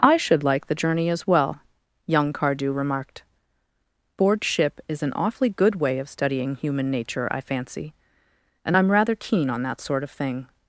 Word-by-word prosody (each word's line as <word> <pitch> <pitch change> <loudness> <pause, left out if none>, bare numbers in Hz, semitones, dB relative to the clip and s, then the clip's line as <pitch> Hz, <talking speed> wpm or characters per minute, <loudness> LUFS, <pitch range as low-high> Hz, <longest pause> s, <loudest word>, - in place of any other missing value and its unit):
"I 295 +6 +9
should 165 - +3
like 140 +1 +1
the 150 - -1
journey 165 +1 0
as 170 0 -2
well," 170 -8 +3 0.4
young 150 -2 +2
Cardew 140 -1 0
remarked. 140 0 -4 0.9
"Board 205 +2 +3
ship 145 - +1
is 155 -1 -6
an 145 -3 -2
awfully 240 +4 0
good 200 0 +3
way 135 -5 0
of 135 +2 -6
studying 135 -1 -2
human 135 -1 -2
nature, 125 0 -3
I - - -2
fancy, 135 +3 -7 0.7
and 175 +3 +3
I'm 190 +1 +5
rather 215 +3 +4
keen 190 - 0
on 120 -1 -2
that 130 -2 -5
sort 135 -1 -3
of 145 - -8
thing. 130 -3 -5
145 Hz, 180 wpm, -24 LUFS, 135-170 Hz, 0.9 s, I